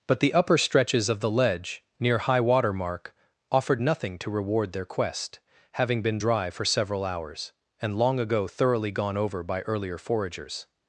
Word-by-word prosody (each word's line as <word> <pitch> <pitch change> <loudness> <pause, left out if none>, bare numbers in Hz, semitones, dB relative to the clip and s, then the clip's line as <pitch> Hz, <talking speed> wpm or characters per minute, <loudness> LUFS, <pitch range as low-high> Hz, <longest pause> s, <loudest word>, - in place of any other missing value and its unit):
But 130 - +3
the 140 - +3
upper 175 0 +5
stretches 125 -6 +3
of 115 -3 0
the 115 +1 -1
ledge, 110 -7 0 0.2
near 120 -1 +3
high 130 +4 +3
water 120 -3 +4
mark, 90 -2 -7 0.4
offered 130 -1 +2
nothing 120 - -1
to 110 - -6
reward 105 -1 -1
their 95 -1 -5
quest, - - -4 0.3
having 125 -2 0
been 110 -1 -1
dry 105 -4 0
for 110 - -7
several 100 0 +1
hours, 85 -5 -7 0.3
and 105 -2 -3
long 125 +1 +3
ago 110 -4 0
thoroughly 115 0 0
gone 100 0 -3
over 100 -4 -2
by 95 +2 -4
earlier 95 -6 -4
foragers. 100 -5 -5
110 Hz, 175 wpm, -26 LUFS, 95-120 Hz, 0.4 s, upper